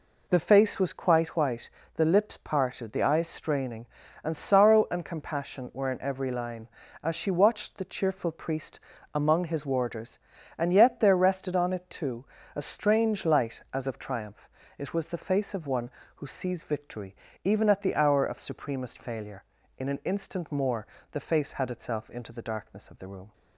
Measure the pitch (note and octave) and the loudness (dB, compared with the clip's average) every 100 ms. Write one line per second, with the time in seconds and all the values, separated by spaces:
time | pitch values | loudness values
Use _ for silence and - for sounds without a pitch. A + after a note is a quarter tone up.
0 | _ _ _ F3 - G#3 G#3+ - F#3 - | _ _ _ 0 6 6 6 2 0 0
1 | - E3 E3 - C#3+ A#2 - - - - | 2 2 2 0 -2 -2 -10 -18 -14 0
2 | D#3+ F#3+ G#3 - - D3 B2+ - A2+ B2 | 4 4 2 -12 -2 0 0 -2 -6 0
3 | G#2+ D#3 E3 - - C#3+ C3 A2+ A#2 - | 2 2 0 -2 -2 -2 -2 -8 -14 -20
4 | - - D#3 D#3 - G3 G#3 A3 G#3+ F3+ | -20 -8 -4 0 4 6 8 6 4 -4
5 | - E3 - D3 C3+ - B2+ B2+ C3+ C3 | -6 -8 -6 -8 -6 -10 -10 -6 -4 -4
6 | C#3 C3 C3+ B2 A#2+ A#2 A2+ - - - | -4 -4 -4 -4 -6 -10 -14 -20 -20 -8
7 | D#3+ E3 - F3 G#3 - - - F#3 - | -4 -2 -2 4 4 2 -8 -8 -8 -2
8 | F#3+ - E3+ - - D#3 - - - - | -2 -2 -6 -6 -6 -2 -2 -6 -18 -20
9 | - D3 D3+ E3 E3+ D#3 C#3 C3 A#2+ A2+ | -6 -2 2 2 2 -4 -2 -2 -2 -6
10 | A2+ - _ - - - F3 F#3 B3 B3+ | -10 -16 _ -20 -20 -4 2 6 6 6
11 | G3+ F#3 F#3 F#3+ - F3+ F3+ F#3 _ - | 2 4 4 2 -2 0 0 -2 _ -6
12 | C#3+ A#2+ - - - - - - G#3 A3 | -4 -6 -12 -20 -10 -2 0 2 2 2
13 | A3+ G#3 E3 D3+ A2+ - - C3+ B2+ - | 2 0 2 2 2 -6 -6 -4 -4 -6
14 | - B2 G#2+ - - _ - - C#3 E3 | -6 -6 -6 -14 -20 _ -20 -12 -4 -4
15 | D#3 E3+ - F#3+ G#3 F#3+ D3 B2+ A#2+ - | -4 -8 -2 0 0 -4 -2 -2 -4 -14
16 | - _ C#3 - F3+ F3+ - D3 _ A2 | -20 _ -4 -2 0 -4 -2 -4 _ -10
17 | G2 _ - _ F#3+ G#3 G#3+ G3+ F#3+ - | -10 _ -20 _ 0 2 4 2 2 2
18 | D3+ C#3+ - - - C3 - C3+ B2+ - | 4 4 2 -2 -4 -6 -6 -6 -6 -8
19 | - A2+ G#2 G2 _ _ _ _ C3 C#3+ | -8 -8 -8 -14 _ _ _ _ -6 -4
20 | - G3+ - F3+ E3 C#3+ C3+ A#2 - - | -4 -2 -2 -4 -4 -2 -2 -2 -8 -20
21 | _ C#3+ - D#3+ C#3 - B2+ A#2+ - A2+ | _ -10 -2 0 0 -2 -6 -4 -4 -6
22 | - A#2+ A#2 A#2 A2 G#2+ - G#2 - - | -6 -12 -10 -10 -6 -6 -8 -12 -12 -10
23 | F#2+ G2 G2 _ _ | -12 -12 -16 _ _